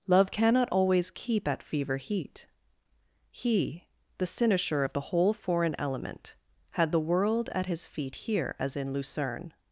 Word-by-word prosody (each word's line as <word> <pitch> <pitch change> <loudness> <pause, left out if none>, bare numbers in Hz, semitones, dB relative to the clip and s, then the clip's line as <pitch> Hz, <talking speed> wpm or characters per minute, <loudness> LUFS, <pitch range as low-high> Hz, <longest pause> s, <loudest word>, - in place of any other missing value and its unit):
Love 190 +1 +6
cannot 230 +3 +4
always 185 -1 +3
keep 220 -1 -2
at - - -1
fever 140 -3 -2
heat. 195 +9 -6 0.8
He, 205 -8 -1 0.3
the 185 - 0
cynosure 180 - +2
of 135 - -1
the 140 - -1
whole 180 +5 +4
foreign 170 -6 0
element, 135 -2 -5 0.4
had 165 -3 +2
the 165 - +4
world 200 +8 +1
at 185 0 -1
his 175 -2 -2
feet 135 -4 -6
here 210 -6 -2
as 135 +1 -3
in 135 -1 -3
Lucerne. 140 +2 -3
175 Hz, 155 wpm, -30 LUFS, 145-200 Hz, 0.8 s, Love